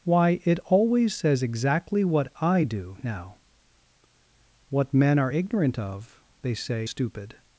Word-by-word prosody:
Why, 175 0 +4
it 170 -1 +2
always 225 +3 +3
says 140 -5 +1
exactly 140 - 0
what 155 -7 +1
I 170 +1 +3
do 95 -8 -7
now! 105 -5 -8 1.3
What 140 0 -1
men 140 +2 +5
are 130 -2 0
ignorant 165 - -1
of 100 +1 -8 0.3
they 125 -3 -3
say 110 0 -5
stupid. 115 -5 -7
140 Hz, 135 wpm, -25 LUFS, 115-175 Hz, 1.3 s, men